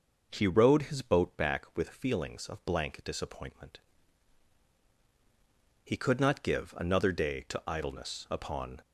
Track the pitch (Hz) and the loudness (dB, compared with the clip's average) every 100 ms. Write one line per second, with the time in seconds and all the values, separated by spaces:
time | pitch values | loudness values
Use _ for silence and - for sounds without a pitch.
0 | _ _ _ - 98 82 123 151 143 143 | _ _ _ 0 4 8 8 6 2 -8
1 | - 87 87 - 76 69 - - 80 - | 2 4 4 0 -2 -2 -4 -6 -6 -4
2 | 131 110 67 60 - 85 - 85 73 - | -4 -2 -4 -8 -12 -8 -2 -2 -2 -8
3 | - - - - 67 - 76 - _ _ | -10 -8 -8 -10 -14 -14 -20 -20 _ _
4 | _ _ _ _ _ _ _ _ _ _ | _ _ _ _ _ _ _ _ _ _
5 | _ _ _ _ _ _ _ _ - 107 | _ _ _ _ _ _ _ _ -6 -2
6 | - 127 139 143 - 67 - - 87 92 | 0 2 2 0 0 -2 -2 -6 0 4
7 | 98 85 76 67 - - - 80 71 67 | 4 2 -2 -2 -6 -8 -6 -4 -6 -8
8 | - - - 82 - 69 64 65 _ | -12 -12 -8 -8 -6 -6 -8 -12 _